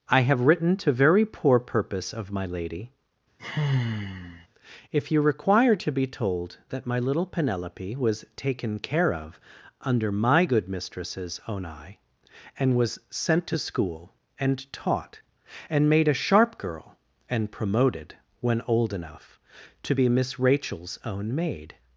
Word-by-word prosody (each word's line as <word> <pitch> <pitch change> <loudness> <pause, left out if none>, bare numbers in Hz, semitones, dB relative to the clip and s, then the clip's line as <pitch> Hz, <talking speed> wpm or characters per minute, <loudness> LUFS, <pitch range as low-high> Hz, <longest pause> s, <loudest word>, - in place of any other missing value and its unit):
I 130 - +7
have 130 0 +3
written 165 +6 +5
to 180 -7 +2
very 155 - +6
poor 140 - +3
purpose 100 -6 -3
of 110 -3 -8
my 100 -1 -3
lady, 90 +5 -7 2.0
if 150 - -1
you 155 -1 +4
require 200 - +5
to 155 -4 -3
be 135 0 0
told 95 -9 -4
that 130 -1 -7
my 125 0 -1
little 140 +8 0
Penelope 100 - -4
was 110 -5 -1
taken 120 -6 -4
care 165 - +1
of, 80 +1 -11 0.4
under 120 -5 0
my 120 - +4
good 115 - +1
mistress's 90 -1 -7
own 100 -5 -6
eye, 75 -2 -14 0.6
and 130 -2 +2
was 120 -2 +1
sent 170 +1 +1
to 160 - -2
school 85 - -4 0.3
and 135 0 -1
taught, - - -4 0.5
and 150 -1 +3
made 155 0 +5
a 150 - +5
sharp 220 - +4
girl, 80 -2 -9 0.3
and 110 -4 -2
promoted, 110 -6 0 0.3
when 120 -1 0
old 115 -2 +1
enough, 80 -5 -11 0.4
to - - 0
be 130 -2 +3
Miss 130 +1 0
Rachel's 125 -9 0
own 110 +2 -4
maid. 150 - -4
125 Hz, 145 wpm, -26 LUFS, 95-145 Hz, 2.0 s, I